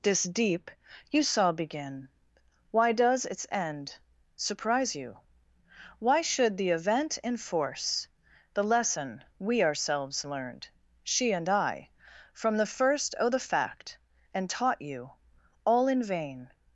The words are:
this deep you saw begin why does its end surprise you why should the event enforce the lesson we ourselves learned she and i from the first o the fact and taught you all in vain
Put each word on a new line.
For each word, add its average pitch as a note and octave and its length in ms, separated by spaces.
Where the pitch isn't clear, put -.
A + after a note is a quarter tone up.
this G3 200
deep F#3 480
you D4 100
saw G#3 300
begin C#3+ 580
why A#3 200
does A#3+ 320
its - 280
end D3+ 480
surprise G#3 600
you B2 240
why C#4 240
should A3+ 340
the F#3 140
event G#3 520
enforce E3+ 840
the G3+ 80
lesson G#3 600
we A3+ 240
ourselves D3 640
learned C3+ 440
she - 280
and E3+ 160
i D#3 440
from A3 240
the G#3+ 80
first C4+ 540
o A#3+ 100
the B3+ 100
fact - 600
and F#3+ 160
taught - 320
you C3 300
all A#3+ 200
in C4 140
vain D3 480